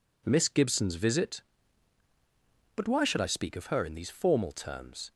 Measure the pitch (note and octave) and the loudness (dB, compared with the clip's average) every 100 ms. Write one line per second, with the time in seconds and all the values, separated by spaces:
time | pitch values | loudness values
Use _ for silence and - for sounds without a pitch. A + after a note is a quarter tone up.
0 | _ _ - D3 - - C3 - G2+ E2+ | _ _ 0 2 4 2 2 2 0 2
1 | A2 C#3 - - _ _ _ _ _ _ | 0 2 -2 -6 _ _ _ _ _ _
2 | _ _ _ _ _ _ _ - G#3+ C4+ | _ _ _ _ _ _ _ -6 0 2
3 | C#4+ - F#2 - F2 F2+ - C#3 D#2+ D#2+ | 2 0 0 -2 -4 -6 -4 -2 -2 -6
4 | E2+ - F#3 C#3 F2 - - C2 B1+ - | -12 0 2 4 2 -6 -10 -10 -12 -14
5 | - | -14